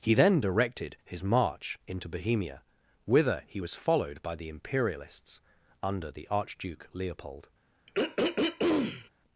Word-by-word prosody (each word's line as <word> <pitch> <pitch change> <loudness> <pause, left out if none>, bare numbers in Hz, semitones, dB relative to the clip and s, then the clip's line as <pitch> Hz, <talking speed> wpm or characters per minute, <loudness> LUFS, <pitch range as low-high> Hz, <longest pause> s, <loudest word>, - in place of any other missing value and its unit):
He 110 0 +5
then 190 - +8
directed 115 +4 +1
his 90 0 -10
march 110 - +2
into 95 -1 -6
Bohemia, 90 +2 -2 0.4
whither - - +5
he - - -8
was - - -4
followed 70 -1 +1
by 85 - -4
the 80 -1 -9
Imperialists, 75 -1 -3 0.5
under 95 -4 -3
the - - -13
Archduke 105 0 -4
Leopold. 90 -2 -8
95 Hz, 115 wpm, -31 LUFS, 85-115 Hz, 0.5 s, then